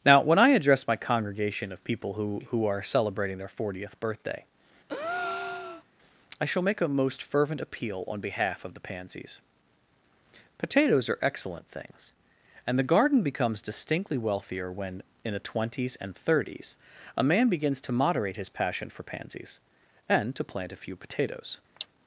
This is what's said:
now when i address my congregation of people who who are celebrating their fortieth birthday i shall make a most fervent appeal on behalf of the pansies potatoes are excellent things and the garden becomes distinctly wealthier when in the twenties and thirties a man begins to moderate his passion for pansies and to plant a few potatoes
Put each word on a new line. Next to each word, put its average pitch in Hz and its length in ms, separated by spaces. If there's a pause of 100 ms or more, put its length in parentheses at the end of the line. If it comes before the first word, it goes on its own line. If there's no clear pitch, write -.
now 139 180
when 165 160
i 233 100
address 139 380
my 113 80
congregation 104 760
of 90 120
people 104 300
who 104 360
who 113 160
are 101 160
celebrating 101 560
their 95 140
fortieth 98 480
birthday - 440 (2000)
i 147 60
shall 180 160
make 196 180
a 170 80
most 135 360
fervent 147 360
appeal 95 480
on 107 120
behalf 98 440
of 90 120
the - 40
pansies 92 600 (1200)
potatoes 196 500
are - 100
excellent 95 520
things - 400 (560)
and 127 100
the 135 140
garden 254 300
becomes 123 420
distinctly 156 540
wealthier 98 540
when 92 300 (220)
in 107 100
the 98 60
twenties 117 600
and 98 160
thirties - 600 (400)
a 123 80
man 202 260
begins 147 320
to - 100
moderate 123 440
his 101 140
passion 92 400
for - 120
pansies - 580 (480)
and 131 280
to - 80
plant 92 280
a 92 100
few 92 140
potatoes - 640 (480)